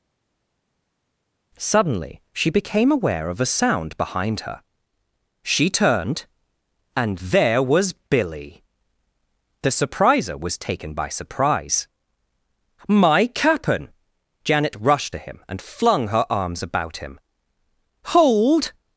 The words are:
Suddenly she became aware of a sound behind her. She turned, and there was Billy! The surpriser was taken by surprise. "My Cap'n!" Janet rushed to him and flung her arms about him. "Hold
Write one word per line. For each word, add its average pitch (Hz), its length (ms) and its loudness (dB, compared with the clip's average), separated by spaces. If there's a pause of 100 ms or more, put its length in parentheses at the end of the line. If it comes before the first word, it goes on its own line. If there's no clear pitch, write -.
(1600)
Suddenly 131 640 0 (120)
she - 160 -2
became 226 420 2
aware 104 380 0
of 90 100 -6
a 127 60 2
sound 110 520 -2
behind 101 440 -4
her. - 200 -10 (840)
She - 260 0
turned, 117 560 0 (720)
and 107 220 -2
there 120 440 2
was 165 320 0
Billy! 80 680 -4 (1000)
The 131 100 0
surpriser 147 680 0
was 87 180 -6
taken 78 360 -6
by 76 160 -6
surprise. 107 800 -2 (1000)
"My 196 380 4
Cap'n!" 240 640 -2 (560)
Janet 151 340 0
rushed 135 340 2
to 80 60 -8
him - 300 -14
and 98 140 -8
flung 185 460 0
her 113 220 0
arms 90 320 -2
about 85 360 -6
him. 69 200 -12 (960)
"Hold 277 600 4 (240)